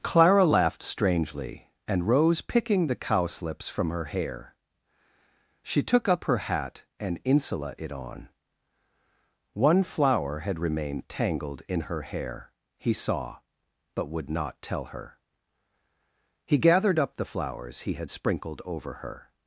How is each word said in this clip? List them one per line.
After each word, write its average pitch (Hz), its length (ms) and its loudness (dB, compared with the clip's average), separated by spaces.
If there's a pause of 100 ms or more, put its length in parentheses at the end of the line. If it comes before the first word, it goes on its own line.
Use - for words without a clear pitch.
Clara 185 420 6
laughed 92 360 4
strangely, 73 840 -2 (200)
and 92 200 0
rose, 160 340 4
picking 196 460 0
the 127 80 0
cowslips 85 720 -2
from 85 220 0
her 85 140 -4
hair. 67 500 -6 (1040)
She - 220 0
took - 260 2
up 180 140 2
her 120 160 2
hat 76 420 -2 (180)
and 90 240 -2
insula 95 540 0
it 78 140 -6
on. 60 380 -10 (1200)
One 156 300 4
flower 95 560 0
had 85 200 -2
remained 78 480 -2
tangled 76 600 -2
in 87 140 0
her 80 200 -4
hair. 65 500 -8 (260)
He - 160 0
saw, 67 440 -4 (560)
but 85 160 -4
would 78 200 -4
not 78 320 -4
tell 76 240 -4
her. 55 320 -12 (1300)
He 147 120 2
gathered 175 400 4
up 143 200 -2
the - 80 -2
flowers 62 580 -6
he 92 120 -2
had 78 180 -6
sprinkled 80 540 -4
over 76 300 -8
her. - 360 -12 (160)